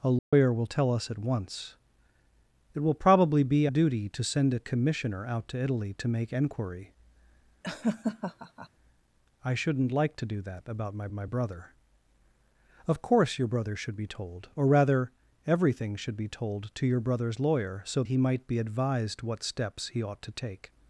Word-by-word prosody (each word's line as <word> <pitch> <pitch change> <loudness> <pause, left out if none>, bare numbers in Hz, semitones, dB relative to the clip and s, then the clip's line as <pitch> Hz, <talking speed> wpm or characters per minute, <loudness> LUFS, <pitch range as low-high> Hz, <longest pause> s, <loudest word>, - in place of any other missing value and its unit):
A 130 - +3
lawyer 130 +1 +5
will 115 0 0
tell 125 +4 +1
us 120 0 -2
at 110 - -7
once. 110 -4 -4 1.0
It - - -5
will 155 0 +2
probably 180 -5 +7
be 145 +2 +4
duty 140 -7 +2
to 120 - -5
send 135 +1 +3
a 120 - -1
commissioner 120 -5 -1
out 115 -3 -5
to 125 -1 -4
Italy 120 -7 -1
to - - -3
make 115 -1 -2
enquiry." 105 -9 -3 2.5
"I 130 0 0
shouldn't 130 -2 +1
like 150 +2 +1
to - - -5
do 110 -2 -5
that 95 -1 -12
about 110 -3 -6
my 105 -1 -7
my 100 -1 -7
brother." 95 -5 -5 1.1
"Of 160 -3 +1
course 210 - +4
your 125 - +2
brother 110 -3 -2
should 105 +1 -7
be 105 -1 -6
told; 90 -2 -12
or 140 -2 +2
rather 140 -3 +6 0.4
everything 135 - +2
should 105 +2 -6
be 110 -1 -5
told 105 -2 -6
to - - -3
your 125 -1 +3
brother's 120 -1 -1
lawyer, 115 -10 0
so 135 +6 0
he 130 - -1
might 130 -1 +2
be 120 - -1
advised 115 0 -1
what 115 -3 -6
steps - - -4
he 120 - -3
ought 100 -2 -8
to 110 - -11
take. 110 -4 -10
120 Hz, 170 wpm, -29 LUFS, 105-135 Hz, 2.5 s, probably